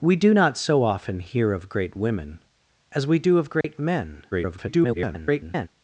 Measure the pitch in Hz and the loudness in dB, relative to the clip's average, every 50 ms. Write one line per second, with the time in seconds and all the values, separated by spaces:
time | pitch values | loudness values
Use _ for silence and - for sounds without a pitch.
0 | 151 170 190 170 202 208 214 208 180 151 123 - - - 151 139 123 110 101 95 | 4 2 2 6 6 6 6 6 4 4 0 -2 -2 2 2 4 4 2 0 -2
1 | - - 95 90 87 - - 120 117 107 98 90 92 101 - 104 92 85 - 95 | -4 -6 -8 -8 -8 -4 -2 0 0 0 0 -2 -6 -6 -4 -4 -4 -4 -4 -4
2 | 104 117 113 92 76 73 78 85 _ _ _ _ _ _ _ _ _ _ - 147 | -2 -2 -2 -4 -6 -10 -16 -18 _ _ _ _ _ _ _ _ _ _ -4 -4
3 | 135 143 165 165 160 180 175 175 156 143 - 160 - 151 - - 147 165 180 151 | 0 0 0 2 4 4 2 2 2 0 -4 -4 -4 -4 -6 -4 -4 -2 -2 -2
4 | 92 78 76 76 - _ 101 92 85 92 87 - - 104 107 170 165 123 113 104 | -4 -6 -12 -16 -8 _ -2 -2 -2 -2 -6 -6 -10 -2 2 2 2 2 2 -2
5 | 90 98 80 85 80 - 147 143 - 82 - 160 98 - _ _ | -4 -4 -4 -4 -2 -2 -2 -2 -4 -6 -6 -6 -6 -8 _ _